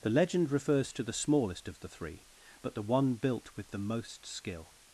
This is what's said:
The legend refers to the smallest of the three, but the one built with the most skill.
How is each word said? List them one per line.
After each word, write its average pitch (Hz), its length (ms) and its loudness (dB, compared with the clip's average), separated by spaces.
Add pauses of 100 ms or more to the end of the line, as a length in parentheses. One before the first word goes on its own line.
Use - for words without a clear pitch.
The 113 80 0
legend 165 420 4
refers 139 420 2
to 123 100 -6
the 110 100 -4
smallest 127 540 0
of 87 120 -10
the - 100 -12
three, - 360 -12 (360)
but 127 120 -6
the 110 80 -4
one 127 340 2
built 127 400 -2
with 104 120 -8
the 104 100 -8
most 110 480 -6
skill. - 480 -10 (200)